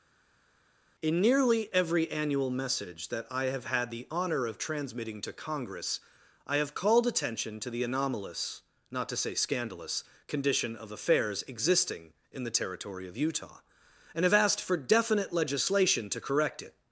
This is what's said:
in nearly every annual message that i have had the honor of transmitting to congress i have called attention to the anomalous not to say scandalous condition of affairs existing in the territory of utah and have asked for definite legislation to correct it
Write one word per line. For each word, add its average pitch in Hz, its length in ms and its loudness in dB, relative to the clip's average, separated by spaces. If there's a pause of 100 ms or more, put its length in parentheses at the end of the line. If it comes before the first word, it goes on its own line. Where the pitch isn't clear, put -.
(1000)
in 160 200 2
nearly 233 520 4
every 170 380 2
annual 143 400 0
message 123 600 -4
that 117 200 -4
i 131 140 -2
have 131 220 -2
had 123 260 0
the 120 180 -8
honor 160 380 0
of 107 100 -6
transmitting 117 640 -4
to 107 100 -6
congress 117 680 -6 (440)
i 143 120 -2
have 147 180 -2
called 226 320 4
attention 113 540 -2
to 123 100 -6
the 120 140 -2
anomalous 120 800 -2 (280)
not 127 200 -4
to 127 60 -4
say 107 180 -2
scandalous 98 680 -4 (240)
condition 131 500 0
of 110 140 -12
affairs 107 560 2
existing 110 680 0 (180)
in 131 100 -6
the 120 80 -2
territory 95 560 -4
of 90 120 -8
utah 147 420 -4 (540)
and 170 100 2
have 180 100 6
asked 208 280 4
for 185 140 2
definite 202 560 2
legislation 160 760 2
to 120 100 -2
correct 143 440 0
it - 100 -16 (180)